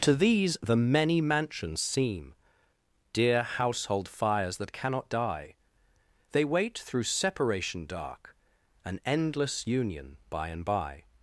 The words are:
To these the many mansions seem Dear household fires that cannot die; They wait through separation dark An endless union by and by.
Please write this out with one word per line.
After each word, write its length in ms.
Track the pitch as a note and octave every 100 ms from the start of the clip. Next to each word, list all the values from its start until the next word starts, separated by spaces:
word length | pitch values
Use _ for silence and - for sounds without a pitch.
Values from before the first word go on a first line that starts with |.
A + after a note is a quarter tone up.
To 140 | -
these 420 | C#3 G#3 A3 F#3+ D#3+
the 160 | - A#2
many 440 | A#2 D3 D#3 E3+
mansions 600 | D3+ D3+ D#3 - E2+ D#2+
seem 540 | - - B2+ F#2 C2+ - _ _ _ _ _ _ _
Dear 320 | - A#2+ A#2+
household 640 | A#2 - B2 A#2+ - G2+ F#2
fires 500 | - G#2+ G#2 F#2 F2+
that 120 | G2+
cannot 380 | - C3 C3 -
die; 460 | A#2 A#2 D#2+ D2 _ _ _ _ _ _ _ _
They 140 | D3
wait 340 | D3+ E3+ A3 -
through 240 | - B2
separation 840 | A2 - F#3+ - B2+ G2 - F2+
dark 520 | D#2 F2+ C#2+ B1 - _ _ _ _ _
An 160 | - F#2+
endless 640 | - D3+ D#3+ C#3+ C#3+ - -
union 500 | B2+ A2+ D2+ C2+ C#2 -
by 200 | D#2+ D#2+
and 140 | E2+
by. 400 | F2 G2+ D2 C#2+ _ _